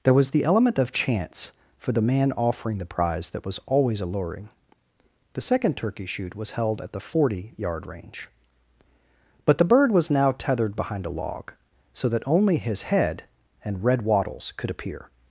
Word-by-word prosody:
There 130 - +7
was 135 0 +4
the 150 0 +3
element 225 +9 +4
of 130 -1 +1
chance 110 -10 +1 0.3
for - - -3
the 115 - +1
man 135 +4 +3
offering 120 -4 -2
the 90 - -7
prize 85 -1 -2
that - - -8
was 95 0 -3
always 130 -6 +2
alluring. 95 +2 -6 0.8
The - - -5
second 250 - +2
turkey 100 -3 -6
shoot 90 0 -6
was 110 +1 -3
held 110 -2 -2
at - - -11
the 100 - -7
forty 110 - -1
yard 85 -2 -5
range. - - -13 1.2
But 150 - +6
the 170 - +5
bird 255 +6 +6
was 170 -5 +4
now 140 -2 +4
tethered 120 -5 -1
behind 100 -4 -5
a 85 - -5
log, 80 -2 -8 0.4
so 125 - 0
that 115 0 -1
only 175 +5 +4
his 110 -8 -3
head - - 0 0.4
and 100 -2 -6
red 125 0 +3
wattles 105 -3 0
could - - -4
appear. - - -10
115 Hz, 180 wpm, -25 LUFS, 100-140 Hz, 1.2 s, There